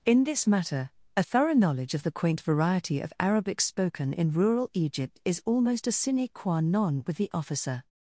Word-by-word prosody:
In 245 +2 +6
this 290 -4 0
matter 165 -10 +1 0.3
a 195 - +4
thorough 260 - +3
knowledge 145 - +2
of 155 -3 -3
the 165 - -1
quaint 160 +1 -1
variety 160 -1 0
of - - -8
Arabic 195 +1 +1
spoken 160 -7 0
in 165 -2 0
rural 225 +9 +2
Egypt 145 -7 -3
is 180 -2 -1
almost 240 +1 +1
a - - +2
sine 255 +2 +1
qua 170 -5 -2
non 165 -5 +1
with 175 - -5
the 205 - -2
officer. 140 -5 -4
180 Hz, 185 wpm, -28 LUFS, 155-225 Hz, 0.3 s, In